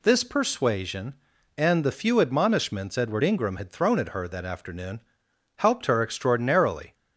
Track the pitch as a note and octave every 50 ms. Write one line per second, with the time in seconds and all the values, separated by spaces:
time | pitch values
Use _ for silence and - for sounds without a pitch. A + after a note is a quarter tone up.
0 | - G3+ B3+ A#3 - - - C#4+ B3+ - - - C3+ A#2+ G#2+ F#2+ F#2 F2+ - F#2+
1 | G2 C3 C#3 _ _ _ _ _ _ _ _ - D3+ E3+ F3 E3+ D3 C#3 - -
2 | - A3 A#3+ A#3 F3 B2 B2+ C#3+ F3+ A3+ A3 D#3 - - G#2+ G2 G2 G#2 - B2
3 | B2 A2+ G#2+ G#2+ C3 F3+ A3 E3+ A#2+ G2 F#2+ F2+ G2 F#2+ - - E3 G#3 A#3+ F3+
4 | G#2+ - - G2 F2+ E2+ F#2 F2+ F2 F#2 F2+ - _ - F2 F2+ F2+ F#2 G2+ A#2
5 | _ _ _ _ _ _ _ _ _ _ _ - - G#3+ A#3+ A#3+ - - A#2+ A2+
6 | A2+ - - - - C3 A#2+ A#2 A#2+ B2+ D3+ F#3 E3+ A2 E2+ D2 C#2+ - _ _
7 | _ _ _